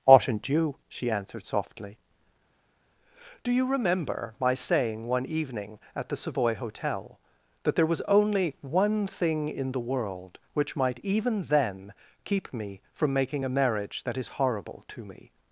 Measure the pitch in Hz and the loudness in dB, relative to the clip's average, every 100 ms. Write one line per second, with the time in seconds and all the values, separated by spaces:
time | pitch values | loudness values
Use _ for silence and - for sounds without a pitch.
0 | - 131 - 107 - 147 160 - _ - | 10 8 8 -2 0 0 0 -6 _ -6
1 | 123 107 98 113 - 107 - - 104 104 | -2 -2 -4 -12 -2 -2 -2 -12 -14 -14
2 | _ _ _ _ _ _ _ _ _ _ | _ _ _ _ _ _ _ _ _ _
3 | _ - - - 240 247 262 269 202 185 | _ -20 -20 -8 0 2 2 2 2 2
4 | 151 - 113 - 127 131 - 165 117 110 | 0 -4 -6 0 2 2 2 2 2 -2
5 | 117 123 143 160 139 117 104 107 - - | -2 -2 0 -4 -2 -6 -8 -14 -10 -10
6 | 135 143 - 135 117 104 117 - 151 104 | -6 -4 -4 0 0 0 -6 -6 -4 -4
7 | - - _ _ _ _ 156 156 160 151 | -8 -20 _ _ _ _ -2 2 2 0
8 | - 202 208 202 175 - 135 165 208 214 | 4 4 4 0 -2 -4 -2 0 2 0
9 | 196 - 165 156 151 - 131 131 120 131 | -2 -2 0 0 -2 -4 -4 -4 -2 -2
10 | 104 92 92 - _ 151 147 151 127 127 | -2 -6 -12 -20 _ -2 -2 0 -2 -2
11 | 202 208 226 214 123 147 113 95 98 - | -2 0 0 -2 2 2 2 -4 -14 -18
12 | - _ - 196 - 120 104 98 _ - | -20 _ -2 -2 -2 -6 -6 -10 _ -2
13 | 143 135 131 143 131 131 131 107 101 - | 0 0 0 -2 -2 2 2 2 -4 -6
14 | - 120 123 - 131 110 - - - - | -6 -6 -6 -2 0 0 -6 -14 -14 -12
15 | 104 - - _ _ | -12 -14 -20 _ _